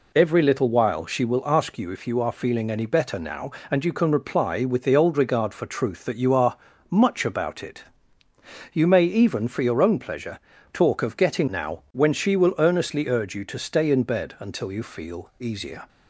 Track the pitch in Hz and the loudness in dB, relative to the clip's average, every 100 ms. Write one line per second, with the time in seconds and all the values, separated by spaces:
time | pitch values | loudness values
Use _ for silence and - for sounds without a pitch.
0 | _ 151 170 170 143 135 131 117 110 80 | _ 2 4 4 4 4 2 4 2 0
1 | 82 - 120 127 - 135 - - 90 95 | -6 -4 -2 -2 0 0 0 -8 -10 -8
2 | - 120 117 - 123 117 110 110 113 160 | -4 -2 -2 -2 -2 -2 -2 -4 0 0
3 | 147 98 78 73 131 - - 139 165 - | -2 -8 -8 -8 -10 -12 -4 -2 -2 -2
4 | 165 147 - 175 107 87 127 123 135 139 | 0 0 0 -2 -2 -2 -2 -2 2 4
5 | 170 143 139 123 107 - 110 - 113 87 | 4 2 0 0 -2 -6 -10 -4 -4 -4
6 | - 110 127 131 123 - - _ _ 185 | -8 -2 2 4 2 0 -20 _ _ 2
7 | 240 - 113 98 80 - 73 - - _ | 2 2 -4 -4 -6 -8 -14 -16 -20 _
8 | _ _ _ _ - - - 165 165 185 | _ _ _ _ -20 -20 -8 0 6 6
9 | 175 208 233 113 117 - 120 120 196 165 | 6 4 4 4 -2 0 0 4 4 2
10 | - 76 - - _ - _ - 165 104 | -2 -10 -10 -14 _ -20 _ 2 2 2
11 | 120 - 180 - 139 92 76 82 _ 127 | -4 0 0 2 -2 -2 -6 -8 _ 0
12 | 151 147 196 196 180 180 160 180 - 143 | 0 2 0 2 2 4 2 2 -2 -4
13 | 151 123 101 101 98 120 - 160 156 131 | -2 -2 -2 -8 -10 -10 -2 -2 2 2
14 | 120 113 78 - 104 - 104 101 - - | 2 -4 -4 -12 -12 -8 -6 -6 -10 -12
15 | 82 87 - _ 120 101 73 - - _ | -10 -12 -14 _ -8 -8 -10 -14 -18 _